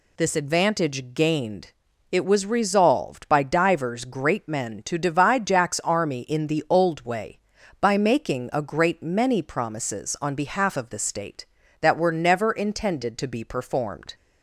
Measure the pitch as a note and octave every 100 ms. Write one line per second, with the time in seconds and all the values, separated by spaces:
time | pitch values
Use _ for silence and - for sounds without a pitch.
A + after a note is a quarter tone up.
0 | _ - D#3+ D#3 C#3+ E3 G3+ G#3 D#3+ C3+
1 | B2+ B2+ D#3+ D#3+ A2+ G2 - _ _ _
2 | _ F3+ F3+ G#3 G3 A#3+ G#3 G3+ E3+ A2+
3 | - - - D3 C3+ F3 F#3+ E3+ B2+ A#2+
4 | B2+ C3 C#3 G#3 - D3+ A#2 G#2 - E3+
5 | F3 E3 F#3+ B3+ G3 F#3 F3 - - E3
6 | D#3+ B2 - D#3 D3+ D#3 - F#3 F#3 D3+
7 | A#2+ A2+ F#2+ - _ _ - _ G3 G3+
8 | G#3 C#4+ - C3+ A#2+ D3 D3 D3 E3 E3
9 | D#3 F#3+ C4 A3+ D#3 C#3+ A2+ A2 - G2+
10 | - - C#3+ C#3 C#3+ G3+ G3 D3 A2+ G#2
11 | - - G2+ - - _ _ _ D#3 C3+
12 | E3+ D#3+ E3+ F3+ A3 G#3+ G#3 G3+ G#3+ D#3
13 | A#2+ A2 C#3 A#2 A2 B2+ - C#3+ A2 E2
14 | - - _ _